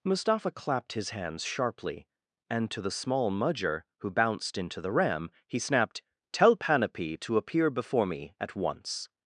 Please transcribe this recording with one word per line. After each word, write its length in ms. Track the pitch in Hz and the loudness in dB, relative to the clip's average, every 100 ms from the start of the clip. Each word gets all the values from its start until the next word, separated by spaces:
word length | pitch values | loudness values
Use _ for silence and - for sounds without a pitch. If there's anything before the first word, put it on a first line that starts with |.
Mustafa 480 | 185 190 - 220 185 | 0 0 2 2 0
clapped 420 | - - 127 - | -4 0 -2 0
his 180 | 113 98 | -6 -4
hands 320 | 107 85 80 | -4 -6 -4
sharply 640 | - - 123 - 87 80 - _ _ _ _ | -6 -2 -2 -2 -6 -6 -14 _ _ _ _
and 200 | 117 113 | -2 -2
to 100 | - | -2
the 100 | 95 | -4
small 400 | - 127 131 113 | -4 -2 0 0
Mudger 520 | 98 135 135 90 78 _ _ | 0 0 0 -2 -2 _ _
who 100 | 104 | -2
bounced 480 | 92 113 107 - 104 | 2 2 0 -6 -6
into 240 | 87 - | -6 -6
the 100 | 87 | -2
ram 380 | 127 170 78 82 _ _ | 0 2 0 -6 _ _
he 120 | 123 | -4
snapped," 420 | - 135 110 - _ _ _ | 2 2 2 -2 _ _ _
Tell 240 | - 208 | 6 6
Panapee 640 | 226 - 143 104 - 82 80 | 6 2 2 2 -2 -6 -6
to 180 | - 110 | 0 0
appear 320 | - 165 160 | 2 2 2
before 360 | 123 - 127 | 0 0 2
me 280 | 98 73 73 _ | 2 -2 -10 _
at 160 | - | -8
once." 540 | 104 82 73 - - - _ | -2 -2 -2 -8 -10 -10 _